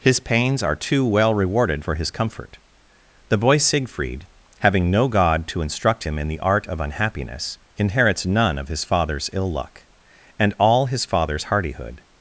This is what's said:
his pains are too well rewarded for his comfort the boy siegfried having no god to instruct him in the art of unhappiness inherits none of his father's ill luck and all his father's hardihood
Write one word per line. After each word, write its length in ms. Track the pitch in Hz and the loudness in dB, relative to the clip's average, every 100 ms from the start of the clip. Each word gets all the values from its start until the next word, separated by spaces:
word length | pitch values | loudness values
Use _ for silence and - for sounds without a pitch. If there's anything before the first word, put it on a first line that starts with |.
his 180 | 131 127 | 4 2
pains 440 | - 117 127 135 | 0 0 2 0
are 120 | 85 | -2
too 300 | 78 - 139 | -2 0 0
well 300 | 127 101 110 | 4 4 4
rewarded 500 | 107 92 107 113 73 | 4 2 2 0 0
for 140 | 73 78 | -2 -4
his 160 | 82 | -4
comfort 460 | - 110 - 62 - _ _ _ _ _ _ _ | -2 -4 -4 -16 -20 _ _ _ _ _ _ _
the 60 | 107 | 2
boy 220 | 120 147 | 4 4
siegfried 720 | 147 147 131 - 65 64 - _ _ _ | 2 0 -4 -6 -6 -8 -14 _ _ _
having 340 | 104 95 87 | 0 2 2
no 160 | 98 131 | 2 2
god 400 | 107 87 80 80 | 2 2 2 -2
to 120 | 90 | -6
instruct 440 | 76 - 110 113 | -6 0 -2 0
him 160 | 80 76 | -4 -4
in 100 | 76 | -4
the 100 | 78 | -2
art 260 | 95 101 - | 0 0 -2
of 140 | 80 | -6
unhappiness 760 | 73 71 107 - 60 62 - - _ - | -6 -4 -6 -4 -10 -10 -12 -12 _ -2
inherits 480 | 104 117 117 90 90 | 0 2 2 2 0
none 320 | 104 110 71 | 2 2 -2
of 100 | 69 | -6
his 160 | 78 | -8
father's 460 | - 87 78 73 - | 0 0 0 -4 -4
ill 180 | 95 95 | -4 -4
luck 360 | 73 - - _ _ _ - - - | -4 -8 -16 _ _ _ -20 -20 0
and 140 | 104 - | 0 4
all 240 | 107 123 | 4 4
his 220 | 135 127 - | 0 -4 -2
father's 380 | 90 78 73 | 0 0 -4
hardihood 580 | - 104 82 65 58 62 _ _ | -2 -2 -2 -8 -12 -14 _ _